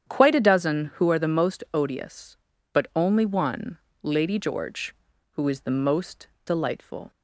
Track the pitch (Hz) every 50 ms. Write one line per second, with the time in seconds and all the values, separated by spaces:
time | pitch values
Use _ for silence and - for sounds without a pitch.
0 | _ _ - - 262 302 302 294 208 208 190 185 170 160 151 151 151 147 - -
1 | 175 170 165 160 160 160 160 160 170 185 - - - _ - 156 143 135 127 -
2 | - - - - - - - _ _ _ _ _ _ _ _ 151 135 - _ 165
3 | 170 185 208 220 220 202 190 190 156 131 - - - - 170 - _ _ _ _
4 | - 151 147 151 156 175 202 214 - 151 - - 82 - - - - - - _
5 | _ _ _ _ _ _ _ - 143 143 139 135 _ 135 131 135 135 139 147 170
6 | 185 - - _ - _ _ _ _ - 175 165 156 127 - - - - - -
7 | - - _ _